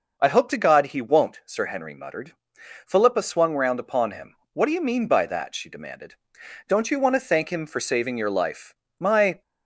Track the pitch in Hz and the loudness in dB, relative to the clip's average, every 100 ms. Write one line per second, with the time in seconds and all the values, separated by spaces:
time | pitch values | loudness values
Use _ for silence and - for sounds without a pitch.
0 | _ _ 143 190 262 247 190 151 143 139 | _ _ 2 2 0 0 4 4 4 -6
1 | 120 151 107 - - - 95 92 80 69 | 2 2 2 -6 -14 -6 -6 -6 -12 -14
2 | 69 76 147 _ _ _ - - _ 190 | -12 -12 -14 _ _ _ -20 -20 _ 4
3 | 240 233 - 170 165 147 131 123 - 127 | 4 2 -4 0 0 2 0 -2 -2 -2
4 | 113 85 71 _ _ - 247 339 277 247 | -2 -4 -18 _ _ -2 0 0 -2 -2
5 | 226 113 85 87 71 - 82 76 73 67 | 2 0 2 -4 -6 -12 -14 -16 -16 -16
6 | 73 - _ _ - - - 202 226 285 | -18 -20 _ _ -20 -20 -2 -2 0 0
7 | 262 262 - 160 156 170 156 127 - 120 | 2 0 0 -2 0 -8 -6 -8 -2 -2
8 | 120 120 104 95 82 - - _ _ _ | -2 -4 -2 0 -2 -6 -20 _ _ _
9 | 185 220 202 170 _ _ | 0 2 2 0 _ _